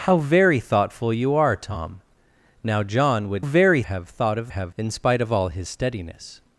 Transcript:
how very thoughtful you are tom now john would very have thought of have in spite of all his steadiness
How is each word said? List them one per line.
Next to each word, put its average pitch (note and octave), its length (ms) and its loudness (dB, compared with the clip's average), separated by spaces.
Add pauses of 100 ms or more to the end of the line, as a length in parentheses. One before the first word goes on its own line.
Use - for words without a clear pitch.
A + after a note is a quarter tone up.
how F#3 120 6
very D#3+ 420 4
thoughtful A2 540 0
you B2+ 220 0
are D3 200 2
tom F2+ 460 -10 (640)
now G#2+ 180 0
john G#2+ 480 0
would G2 160 -4
very D#3 420 2
have F#2 260 -6
thought A2 300 -2
of A#2+ 140 -10
have F#2 300 -8
in A2 140 -4
spite B2 300 0
of A#2 120 -2
all F#2+ 160 2
his F2 200 -8
steadiness A2 720 -8 (200)